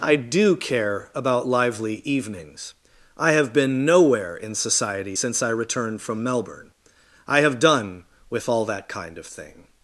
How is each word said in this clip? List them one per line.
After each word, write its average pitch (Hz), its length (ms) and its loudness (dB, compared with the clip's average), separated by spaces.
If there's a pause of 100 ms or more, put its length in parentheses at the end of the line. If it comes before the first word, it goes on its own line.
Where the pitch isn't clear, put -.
"I - 140 4
do 160 400 2
care 104 580 -4
about 127 340 0
lively 117 580 0
evenings. 104 720 -6 (440)
I 160 140 2
have 147 200 2
been 135 320 2
nowhere 135 520 4
in 110 180 -10
society 101 640 -2
since 120 280 -4
I 117 100 0
returned 113 500 -4
from 110 220 -6
Melbourne. 104 480 -4 (580)
I 143 120 4
have 143 180 2
done 110 460 2 (240)
with 117 200 -4
all 117 160 0
that 101 240 -6
kind 85 300 -10
of 80 80 -16
thing." 76 420 -18 (160)